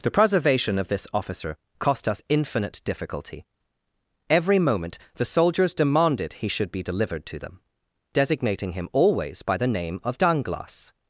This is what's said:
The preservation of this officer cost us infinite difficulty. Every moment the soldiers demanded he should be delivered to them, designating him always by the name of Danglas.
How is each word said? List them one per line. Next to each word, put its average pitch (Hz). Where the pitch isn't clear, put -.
The -
preservation 151
of 95
this -
officer 92
cost -
us 107
infinite 147
difficulty. 76
Every 175
moment 107
the 120
soldiers 170
demanded 147
he -
should 101
be 95
delivered 90
to 78
them, 78
designating 123
him 87
always 127
by 92
the 123
name 87
of 123
Danglas. 156